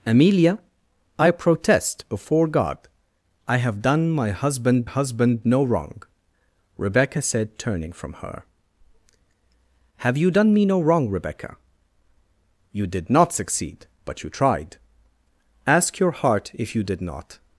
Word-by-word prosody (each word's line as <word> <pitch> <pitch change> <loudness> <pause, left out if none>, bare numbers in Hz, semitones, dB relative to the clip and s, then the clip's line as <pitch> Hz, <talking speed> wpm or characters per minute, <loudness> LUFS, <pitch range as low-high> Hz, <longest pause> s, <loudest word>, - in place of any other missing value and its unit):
"Amelia, 170 - +5 0.6
I 165 +3 +6
protest 170 +4 +1
before 155 +10 0
God, 155 -1 -2 0.6
I 120 - +1
have 120 -5 -3
done 155 +5 +2
my 135 -10 -1
husband 125 +2 0
husband 120 -3 -1
no 130 +4 +3
wrong," 100 - -4 0.7
Rebecca 130 +9 0
said, 110 -4 -3
turning 85 -8 -6
from - - -14
her. - - -14 1.5
"Have 125 +2 -1
you 180 +4 +3
done 210 +3 +4
me 210 -1 +4
no 190 -2 +2
wrong, 165 -6 +2
Rebecca? 95 -4 -8 1.1
You 100 -1 -5
did 90 -2 -7
not 170 +6 +5
succeed, 170 - -4 0.2
but - - -11
you - - -10
tried. - - -1 0.9
Ask 170 +6 +3
your 185 -3 +3
heart 105 -8 -1
if 115 -1 -7
you 110 - -1
did 100 -2 -6
not." 90 -3 -11
130 Hz, 135 wpm, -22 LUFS, 110-165 Hz, 1.5 s, I